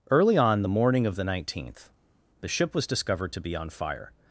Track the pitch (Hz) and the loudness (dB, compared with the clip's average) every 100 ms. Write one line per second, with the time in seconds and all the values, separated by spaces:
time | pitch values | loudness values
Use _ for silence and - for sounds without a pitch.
0 | _ 139 208 196 117 104 98 104 123 127 | _ 4 6 6 4 4 2 2 4 2
1 | 110 90 95 92 80 - 64 - - _ | 0 -2 -4 -4 -6 -10 -12 -16 -20 _
2 | _ _ _ _ 87 - 131 170 - 127 | _ _ _ _ -8 -4 -2 -2 -4 -4
3 | - 90 92 92 85 82 80 - 76 65 | -4 -4 -4 -6 -6 -6 -8 -8 -8 -8
4 | 52 _ _ | -12 _ _